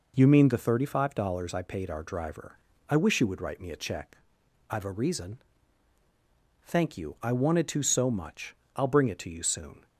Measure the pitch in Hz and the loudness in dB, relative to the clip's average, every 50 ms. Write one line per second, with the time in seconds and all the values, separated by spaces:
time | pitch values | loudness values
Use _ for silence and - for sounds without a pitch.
0 | _ _ - 131 131 135 147 143 143 135 120 110 - 123 117 117 139 143 - 139 | _ _ 4 6 8 8 10 8 8 6 4 2 0 0 0 0 -2 -2 -2 -2
1 | 139 143 - - 101 98 90 90 90 85 - 92 90 - - 98 95 87 80 78 | -2 -2 -2 -2 -2 -2 -2 -4 -6 -6 -6 -6 -8 -6 -6 -6 -6 -6 -8 -10
2 | 76 - 95 87 80 78 - - - - - _ _ _ _ _ _ - 143 151 | -8 -6 -6 -6 -6 -6 -8 -12 -16 -18 -20 _ _ _ _ _ _ 0 0 2
3 | 180 220 214 - 131 95 92 - 87 78 73 - - 87 76 - - - 101 76 | 2 2 2 2 0 0 0 -6 -6 -8 -8 -8 -10 -12 -10 -10 -8 -6 -6 -8
4 | - _ - _ _ _ _ _ _ _ _ _ _ _ - 110 95 98 95 101 | -8 _ -20 _ _ _ _ _ _ _ _ _ _ _ -6 -6 -6 -6 -4 -2
5 | 120 175 175 - 85 92 110 - _ _ _ _ _ _ _ _ _ _ _ _ | -2 -2 -2 -4 -8 -10 -14 -16 _ _ _ _ _ _ _ _ _ _ _ _
6 | _ _ _ _ _ _ _ _ _ _ _ _ _ - - 170 165 147 - 98 | _ _ _ _ _ _ _ _ _ _ _ _ _ -2 0 0 0 0 -4 -8
7 | 80 73 - _ - 117 123 123 131 156 165 175 160 - - 147 135 - - 123 | -10 -10 -10 _ -4 -2 0 2 2 2 2 2 0 0 -4 -2 -2 0 0 2
8 | 123 131 120 95 82 76 _ - - - - _ _ _ _ - 139 131 139 147 | 2 0 0 -2 -4 -8 _ -16 -16 -16 -18 _ _ _ _ -4 -2 4 4 4
9 | 135 117 90 - - 92 82 82 85 - - - 80 71 - - - _ _ | 4 4 -2 -6 -10 -10 -10 -4 -4 -4 -4 -4 -8 -14 -18 -20 -20 _ _